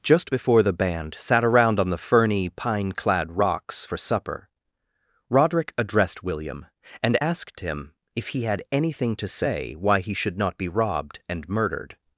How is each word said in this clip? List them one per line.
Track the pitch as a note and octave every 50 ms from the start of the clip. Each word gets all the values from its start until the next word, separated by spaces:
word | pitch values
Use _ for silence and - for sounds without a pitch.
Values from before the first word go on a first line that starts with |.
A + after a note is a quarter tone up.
| -
Just | - D3+ E3+ - -
before | C#3 A#2+ - - A#2+ A2+ G2+
the | G2+ F2+
band | - G2 F2+ E2+ E2 D#2 D#2 -
sat | - - - A#2+ A#2 A#2
around | A#2 A#2 A#2+ A#2 A2+ G#2+ G2
on | F#2+ F2+
the | F2
ferny, | E2+ - - B2+ A#2 A2+ A2 G#2 G2 F#2 F2
pine | _ - - A#2+ A2 G#2 G2 F#2+ F#2
clad | - - G#2+ F#2+ F2+ D#2+ E2 E2+
rocks | F#2 G2+ F#2+ E2+ D#2+ _ - - -
for | - - -
supper, | - - - A#2+ G2 _ - D2 - _ _ _ _ _ _ _ _ _ _ _ _ _ _ _ _ _ _
Roderick | A#2+ C3+ D3+ E3 E3+ E3+ D#3 - _ -
addressed | A2+ G2 G2 G#2+ F#2+ - - -
William, | - F2+ E2 D#2 D#2 D2 C2 C#2+ D2+ _ _ _ _ - - -
and | - A#2 A#2 -
asked | C#3+ D#3+ E3+ - - - _ -
him | F#2+ E2+ D2+ D2 C#2+ D2+ _ _ _ _ _
if | A#2+ - -
he | - C3 A#2
had | A2+ G2+ F2+ - _
anything | - C#3 D#3 E3 D3 - B2+ A#2 A2
to | - -
say | F#2+ - - - C#3 G#2+ D2+ C2+ A1+ C2+
why | D#2 F#2 G2+ G2+ G2
he | F#2 A2 G2
should | - - G#2 E2+
not | F#2+ G2+ F#2 -
be | - F#2
robbed | F2 E2+ A2 A2+ G#2+ E2+ D2+ D2 D2 - - _ -
and | F2+ E2+ D2
murdered. | E2 G2 A2 A2 F2+ D#2 - - - - _ _ _ _